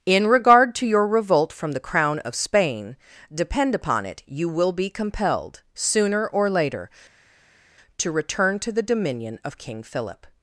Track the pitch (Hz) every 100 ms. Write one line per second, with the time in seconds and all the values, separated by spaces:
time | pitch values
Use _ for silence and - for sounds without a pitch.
0 | - 190 208 254 240 240 254 - 240 208
1 | 208 220 202 156 160 - 156 143 - 175
2 | 151 151 120 - - 208 170 110 101 131
3 | _ - - 151 175 277 269 208 160 113
4 | 98 - _ 139 170 160 180 180 190 -
5 | 214 - 190 110 73 - _ - - 220
6 | 208 208 220 202 202 185 147 107 87 -
7 | - _ _ _ _ _ _ _ _ -
8 | 180 156 - - 190 202 240 214 226 233
9 | 170 120 113 113 143 - - 110 110 135
10 | 107 92 - _